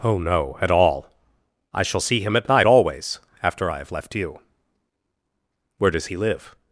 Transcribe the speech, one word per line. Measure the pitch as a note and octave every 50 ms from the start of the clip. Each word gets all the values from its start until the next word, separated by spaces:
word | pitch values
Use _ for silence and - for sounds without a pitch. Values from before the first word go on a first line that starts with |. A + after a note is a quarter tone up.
| -
"Oh | A#2 G#2+
no, | F#2 E2+ E2+ F2+ E2+ C#2+ C2+ - -
at | F#2+ F2
all. | F2 F2 F#2 E2 C#2+ C#2 - _ _ _ _ _ _ _ _ _ _ _ _ _ -
I | F#2+ F#2+
shall | - - F#2
see | - - B2 A2
him | F#2+ G#2+ G#2
at | A#2 - -
night | C3+ B2+ G2
always, | G#2+ B2+ B2+ F#2+ D#2 C#2+ - - - - - _ _ _ _
after | - F2 - - F#2+ E2+
I | D#2 C#2+
have | C#2 -
left | F2 D2+ - - -
you." | G#2+ F#2+ D#2 - - _ _ _ _ _ _ _ _ _ _ _ _ _ _ _ _ _ _ _ _ _ _ _ _ _ _ _ _
"Where | G#2 F#2+
does | E2 D#2+ -
he | - F#2
live?" | F2 G#2+ A2 F#2 C#2+ - - - _ _ _